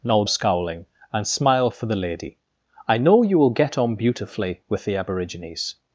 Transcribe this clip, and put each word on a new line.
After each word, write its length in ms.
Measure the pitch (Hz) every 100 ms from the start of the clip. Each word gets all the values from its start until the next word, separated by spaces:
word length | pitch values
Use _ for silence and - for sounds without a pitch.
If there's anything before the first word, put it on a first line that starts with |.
Now 200 | 117 107 104
scowling, 580 | - 107 87 87 82 85 _ _
and 120 | 107 101
smile 440 | - 135 131 123
for 160 | - 113
the 100 | 101
lady. 420 | 90 85 78 _ _ _ _ - -
I 100 | 113
know 260 | 143 220
you 140 | 220 180
will 140 | 135
get 260 | 113 - -
on 180 | 120 107
beautifully 640 | 120 120 95 - 92 87 _
with 180 | 104 -
the 100 | 98
aborigines." 800 | 92 92 90 87 85 85 - - _